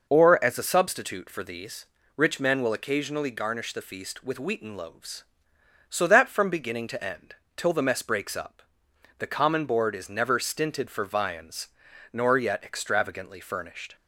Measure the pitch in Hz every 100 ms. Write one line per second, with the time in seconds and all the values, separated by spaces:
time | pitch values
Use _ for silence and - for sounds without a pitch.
0 | _ 147 165 175 123 123 - 180 185 -
1 | 107 95 - - 95 87 101 - - _
2 | _ - 156 - 135 135 120 104 - 143
3 | 139 147 143 110 107 117 - 117 - 95
4 | 95 - - 127 151 214 110 98 82 -
5 | - - _ _ _ _ _ _ _ -
6 | 170 220 - - 196 170 113 117 113 127
7 | 98 85 _ - _ - 175 160 135 120
8 | - 107 - 87 80 _ _ _ _ _
9 | _ _ - - 151 160 139 113 110 101
10 | 92 101 120 120 - - 156 147 120 -
11 | 98 104 98 82 80 - - _ - -
12 | - 117 123 131 110 98 - - - 104
13 | 98 92 95 92 - 95 85 - - -